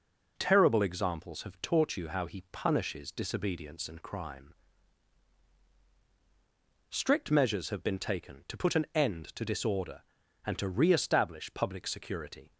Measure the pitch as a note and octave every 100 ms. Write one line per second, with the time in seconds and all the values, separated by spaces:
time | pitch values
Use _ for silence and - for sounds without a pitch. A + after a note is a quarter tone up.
0 | _ _ _ _ - G3 E3 A2 G2 F2+
1 | F#2+ E2 E2+ D#2 G2+ - - E3 D#3 -
2 | D#2+ F2+ E2+ F#2+ - - - C#3+ F#2+ D2
3 | C#2+ - - G#2 G2+ F2 D2 E2 - E2
4 | - G2 D#2+ C2+ C#2 - _ _ _ _
5 | _ _ _ _ _ _ _ _ _ _
6 | _ _ _ _ _ _ _ _ _ -
7 | - D4 - D3+ B2+ G#2 - G2 G#2+ G2
8 | - F#2+ - C#2 - - F3 E3 D#3 D#3+
9 | C3 E2+ D#2 - G#2+ G2+ A2+ G2 D#2+ C#2
10 | _ _ _ _ - - G2 F#2 F3 E3+
11 | - D3 F#2+ D#2+ - - A2 F#2 - -
12 | - F2+ D2 C2+ C#2+